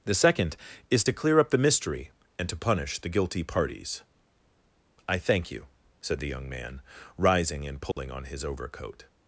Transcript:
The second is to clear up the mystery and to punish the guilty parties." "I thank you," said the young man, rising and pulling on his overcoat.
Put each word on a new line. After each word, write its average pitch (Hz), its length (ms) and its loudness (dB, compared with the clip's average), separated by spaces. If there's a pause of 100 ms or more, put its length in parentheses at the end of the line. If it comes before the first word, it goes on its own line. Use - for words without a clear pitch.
The 101 100 2
second 101 400 4 (340)
is 123 140 4
to - 100 2
clear 156 280 6
up 143 80 2
the 135 80 4
mystery 85 540 2 (260)
and 90 120 -4
to - 80 -6
punish 85 420 0
the - 100 -6
guilty 90 340 0
parties." - 600 -2 (1040)
"I 95 100 0
thank 90 320 0
you," - 160 -12 (340)
said 73 200 -4
the 73 80 -4
young 65 200 -8
man, 64 320 -10 (360)
rising 85 500 2
and 71 140 -10
pulling - 280 -6
on 65 140 -10
his 67 220 -8
overcoat. 64 640 -10 (200)